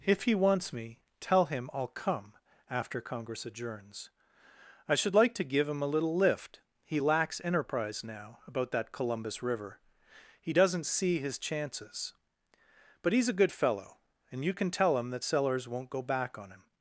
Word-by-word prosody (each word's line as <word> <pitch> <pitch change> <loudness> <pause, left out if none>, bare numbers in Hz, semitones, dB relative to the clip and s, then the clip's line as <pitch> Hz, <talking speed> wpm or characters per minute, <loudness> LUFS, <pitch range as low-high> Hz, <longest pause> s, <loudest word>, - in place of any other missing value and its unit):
"If 200 0 +4
he 240 - +4
wants 195 -2 +3
me, 115 -1 -10 0.2
tell 185 -1 +5
him 130 -6 -5
I'll 130 -2 -3
come, 105 -3 -4 0.3
after - - -3
Congress 115 -2 -7
adjourns. 110 -3 -9 0.8
I - - +4
should 205 - +2
like 230 +3 +7
to - - -1
give 145 +2 +1
him 145 -1 -3
a 145 0 -1
little 160 +2 +1
lift. 190 +2 +2 0.2
He 155 - -2
lacks 155 +3 +2
enterprise 140 -11 -1
now, 110 +1 -12
about 130 -3 -3
that 115 -2 -2
Columbus 120 -4 -4
River. 115 -5 -4 0.6
He 160 - -4
doesn't 180 -2 +5
see 180 -3 +2
his 135 -3 -4
chances. 150 -4 -5 0.9
But 175 - +2
he's 250 0 +4
a 220 - -1
good 195 -3 +6
fellow, 100 -3 -1 0.3
and 130 +3 -6
you 185 - +2
can 185 -1 -1
tell 185 -6 +4
him 120 0 -3
that 125 0 -4
Sellers 130 -4 +1
won't 125 +2 -7
go 130 -1 -4
back 130 -2 -2
on 100 -2 -14
him." 95 0 -22
135 Hz, 180 wpm, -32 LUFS, 115-175 Hz, 0.9 s, like